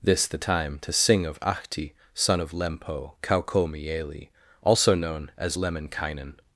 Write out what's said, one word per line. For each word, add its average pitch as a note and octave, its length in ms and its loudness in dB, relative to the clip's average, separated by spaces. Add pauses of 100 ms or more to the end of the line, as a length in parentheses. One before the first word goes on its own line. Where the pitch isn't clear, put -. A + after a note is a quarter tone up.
This F#2+ 220 4
the - 140 -8
time D#2 420 0
to - 100 -8
sing F#2 360 4
of D#2 160 -8
Ahti, - 500 -4 (220)
Son F#2 240 2
of E2 140 -4
Lempo, D#2+ 580 -4 (100)
Kaukomieli, D#2 1080 -2 (340)
Also G#2+ 320 6
known D#2+ 420 -2
as F2 200 -4
Lemminkainen. D2+ 800 -4 (200)